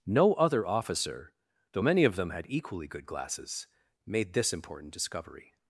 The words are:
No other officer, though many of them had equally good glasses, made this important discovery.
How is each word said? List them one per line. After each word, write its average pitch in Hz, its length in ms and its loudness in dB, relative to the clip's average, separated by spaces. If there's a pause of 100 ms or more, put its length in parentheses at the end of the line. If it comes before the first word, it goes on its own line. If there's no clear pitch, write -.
No 165 280 6
other 151 320 2
officer, 85 680 -2 (400)
though 95 100 0
many 165 240 6
of 98 140 4
them 87 120 -2
had 82 200 -8
equally 104 360 -4
good 73 200 -12
glasses, - 600 -8 (400)
made 104 280 -2
this 120 180 0
important 76 400 -10
discovery. 76 640 -10 (140)